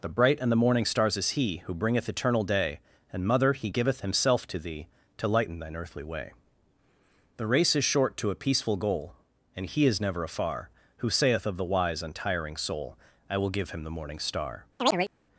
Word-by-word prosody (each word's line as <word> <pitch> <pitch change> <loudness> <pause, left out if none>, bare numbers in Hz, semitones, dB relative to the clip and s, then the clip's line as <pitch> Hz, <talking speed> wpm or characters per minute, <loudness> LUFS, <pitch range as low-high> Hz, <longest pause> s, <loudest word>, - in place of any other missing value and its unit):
"'The - - -6
bright 125 +4 +5
and 125 -2 +1
the - - +4
morning 120 0 +4
stars' 110 0 +3
is 100 - +1
he, 120 - -1
Who 90 - -5
bringeth 115 +5 0
eternal 120 -4 +1
day! 100 -1 0 0.3
And, 90 +1 -3
mother, 130 +3 +5
he 130 -6 -5
giveth 125 +5 0
himself 100 +6 +3
to 90 - -5
thee, 75 -2 -9 0.3
To 110 - -1
lighten 105 -6 +1
thine 80 0 -10
earthly 85 -3 -9
way. 75 -3 -8 1.1
"The 110 - -4
race 150 +6 +5
is 140 - +2
short 135 0 +3
to 105 - -1
a - - -5
peaceful 135 -6 +1
goal, 105 +1 -3 0.4
And 95 +1 -6
He 150 +8 +2
is 110 -8 +4
never 95 -5 -2
afar, - - -4 0.3
Who - - -2
saith - - +4
of 100 -4 -3
the 95 - -3
wise, 90 -4 0
untiring 80 0 -4
soul, 75 - -5 0.3
'I 100 - -1
will 100 0 0
give 95 -2 -4
him 80 -2 -8
the 80 - -9
morning 75 -2 -9
star!' - - -4
100 Hz, 200 wpm, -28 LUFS, 85-120 Hz, 1.1 s, bright